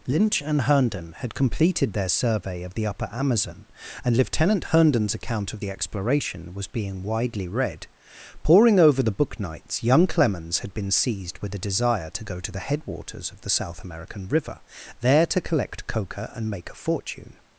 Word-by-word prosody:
Lynch 210 - +3
and 150 -2 0
Herndon 115 - +1
had 125 -4 -7
completed 140 - +2
their 95 -3 -2
survey 95 -5 0
of 90 0 -10
the 110 +1 -2
upper 110 +4 -4
Amazon, 120 -1 -1 0.4
and 120 -2 +2
Lieutenant 165 +9 +2
Herndon's 145 -11 +4
account 110 -5 -4
of 110 - -9
the 100 - -5
exploration 95 - -2
was 100 -1 -6
being 95 -4 -6
widely 110 -3 -3
read. 125 +6 -3 0.5
Poring 200 +4 +7
over 145 -5 +6
the 110 - +1
book 140 +7 -2
nights, 90 0 -6
young 135 +10 +6
Clemens 85 - +1
had 100 - -10
been 100 -2 -4
seized 100 -5 0
with 100 -1 -7
a 100 - -5
desire 100 -3 0
to 110 - -6
go 90 -3 -7
to 90 - -6
the 100 - -7
headwaters 145 +2 -5
of - - -22
the - - -9
South 85 +1 0
American 90 +2 -10
river, 160 -1 -1 0.4
there 145 +7 +6
to 185 - 0
collect 160 -5 -3
coca 105 0 -5
and 110 -2 -4
make 95 -4 -7
a - - -16
fortune. - - -5
110 Hz, 180 wpm, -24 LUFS, 95-140 Hz, 0.5 s, Poring